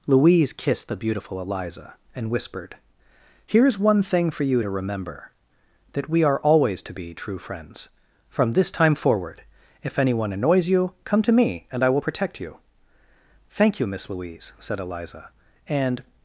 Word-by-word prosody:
Louise 150 Hz, +2 st, +6 dB
kissed -, -, -2 dB
the -, -, -4 dB
beautiful 105 Hz, -4 st, -5 dB
Eliza 95 Hz, -2 st, -7 dB, 0.2 s
and 115 Hz, -2 st, -5 dB
whispered: 120 Hz, -, -5 dB, 0.7 s
"Here 230 Hz, +6 st, +5 dB
is 260 Hz, -, +2 dB
one 210 Hz, +1 st, +4 dB
thing 175 Hz, -3 st, +1 dB
for 150 Hz, -, -4 dB
you 130 Hz, -4 st, +2 dB
to 100 Hz, -, -4 dB
remember 95 Hz, -1 st, -7 dB, 0.6 s
that 140 Hz, +1 st, -4 dB
we 165 Hz, 0 st, +3 dB
are 140 Hz, -2 st, +3 dB
always 150 Hz, -, +4 dB
to -, -, -10 dB
be 85 Hz, -3 st, -11 dB
true 95 Hz, +1 st, -8 dB
friends, -, -, -8 dB, 0.4 s
from 115 Hz, -, 0 dB
this 190 Hz, -, +4 dB
time 160 Hz, -2 st, +4 dB
forward. 90 Hz, -, -1 dB, 0.4 s
If -, -, -7 dB
anyone 115 Hz, -6 st, +1 dB
annoys 170 Hz, -, +3 dB
you, 185 Hz, -1 st, +2 dB
come 210 Hz, +1 st, +2 dB
to 235 Hz, -, +4 dB
me, 245 Hz, +1 st, +3 dB
and 125 Hz, 0 st, -3 dB
I 130 Hz, -, +5 dB
will 140 Hz, +2 st, +2 dB
protect 180 Hz, +5 st, -4 dB
you." -, -, -11 dB, 0.9 s
"Thank 210 Hz, -4 st, +2 dB
you, 130 Hz, -, 0 dB
Miss 95 Hz, +1 st, -6 dB
Louise," 90 Hz, -3 st, -9 dB
said 100 Hz, -, -5 dB
Eliza, 85 Hz, -2 st, -10 dB, 0.4 s
and 130 Hz, -4 st, -1 dB
130 Hz, 170 wpm, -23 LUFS, -, 0.9 s, Louise